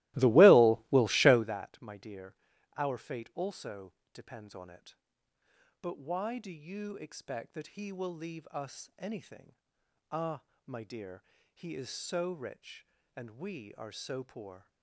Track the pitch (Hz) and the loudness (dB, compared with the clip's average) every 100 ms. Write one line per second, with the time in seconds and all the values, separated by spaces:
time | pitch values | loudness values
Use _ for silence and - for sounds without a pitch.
0 | _ - 127 120 196 135 117 110 - 135 | _ 4 8 12 12 12 10 4 2 4
1 | 107 - 151 123 107 101 95 - 113 104 | 4 6 6 6 4 -8 -10 -16 -16 -14
2 | 110 98 95 _ _ _ _ - 143 123 | -12 -12 -14 _ _ _ _ -6 -4 -4
3 | - 127 113 - 190 - 123 101 95 _ | -8 -10 -8 -6 -6 -6 -10 -10 -14 _
4 | _ - - 117 104 98 90 87 - _ | _ -20 -16 -16 -14 -14 -16 -18 -20 _
5 | _ _ _ _ _ _ _ _ 180 175 | _ _ _ _ _ _ _ _ -12 -10
6 | 139 180 214 247 202 160 151 202 208 202 | -8 -6 -4 -8 -10 -16 -12 -10 -10 -12
7 | 156 - - 123 - 160 151 - 202 185 | -14 -16 -10 -10 -8 -14 -14 -12 -12 -6
8 | 185 165 165 165 - 147 139 - - - | -8 -8 -12 -12 -12 -10 -10 -14 -20 -12
9 | 208 214 - 95 90 _ _ _ _ _ | -10 -10 -12 -20 -20 _ _ _ _ _
10 | _ 156 165 147 _ _ - 123 107 120 | _ -6 -4 -6 _ _ -12 -12 -10 -10
11 | 95 92 _ _ _ _ 170 151 123 - | -10 -12 _ _ _ _ -10 -10 -10 -10
12 | - 180 180 170 113 - - - _ _ | -6 -4 -4 -6 -10 -12 -20 -20 _ _
13 | _ - 117 113 190 170 104 - 110 - | _ -14 -14 -12 -10 -10 -14 -12 -12 -12
14 | - 131 131 127 101 92 - _ | -8 -8 -8 -14 -14 -16 -20 _